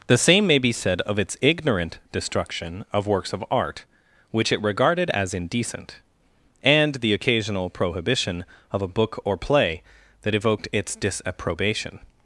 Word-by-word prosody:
The 125 - +7
same 180 +11 +7
may 150 -4 +7
be 125 -3 +2
said 95 -6 -1
of 105 0 -3
its 100 - -2
ignorant 130 - +1
destruction 85 +6 -5
of 105 0 -1
works 100 -3 -1
of - - -5
art - - -2 0.5
which 110 0 +1
it - - +1
regarded 170 - +2
as 100 -2 -2
indecent 95 +5 -6 0.6
and 150 +1 +6
the 115 -5 +1
occasional 105 -4 0
prohibition 90 +1 -2 0.3
of 100 - -3
a 100 - -2
book 110 +4 -2
or 100 -1 0
play 140 - +2 0.4
that 105 0 -1
evoked 105 0 0
its - - -2
disapprobation. 105 +2 -3
105 Hz, 150 wpm, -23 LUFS, 95-130 Hz, 0.6 s, The